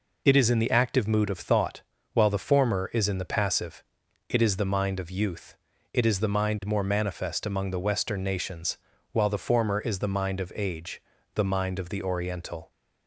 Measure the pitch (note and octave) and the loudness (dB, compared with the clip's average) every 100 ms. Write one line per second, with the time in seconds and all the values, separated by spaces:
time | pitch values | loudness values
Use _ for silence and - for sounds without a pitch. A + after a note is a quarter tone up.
0 | _ _ - C3+ A2+ A#2 A2+ A#2+ B2 C3 | _ _ 4 6 4 2 4 2 4 0
1 | G#2 A2 G2+ F#2+ - A2+ F2 - _ _ | 2 2 0 -4 0 0 0 -6 _ _
2 | _ A#2 G#2+ G2 - C#3 B2+ F#2+ F#2+ A#2 | _ 2 4 2 2 4 4 0 -2 -2
3 | G#2 F#2+ F#2 - G2+ - E2+ - _ _ | -2 -2 -2 -2 0 -2 -6 -10 _ _
4 | _ _ _ A#2+ A2+ F#2+ G2 G2 G2 F#2 | _ _ _ 2 2 2 0 0 0 -2
5 | F2 F#2 G2+ F2+ - - _ _ _ - | -4 -2 -2 -4 -14 -20 _ _ _ 0
6 | A2+ F#2+ G#2 G#2 G#2+ G#2+ G2+ G#2+ G2 G#2 | 2 2 0 0 0 -2 0 0 2 0
7 | G#2 - F2 - G#2 G2 G2 F2+ G2 G#2 | 0 -4 -6 -4 -4 -2 -2 -2 -2 -2
8 | - G2 F#2+ F#2+ - E2+ E2 - _ _ | -2 -4 -2 -2 -4 -6 -8 -10 _ _
9 | _ A2+ G#2 G2+ - A#2+ A2 G2+ A#2 F#2+ | _ 0 2 0 0 2 2 -2 -2 -2
10 | G2+ G2 F#2+ F#2+ F2+ - G2+ D#2+ E2 - | -2 -2 -2 -2 -4 -4 -6 -6 -10 -14
11 | _ _ _ - G2 F#2+ F#2+ F#2 F2 G2 | _ _ _ -2 0 0 0 -4 -4 -4
12 | F#2+ F2+ F2 F2+ - E2 - _ _ _ | -2 -2 -4 -6 -8 -10 -10 _ _ _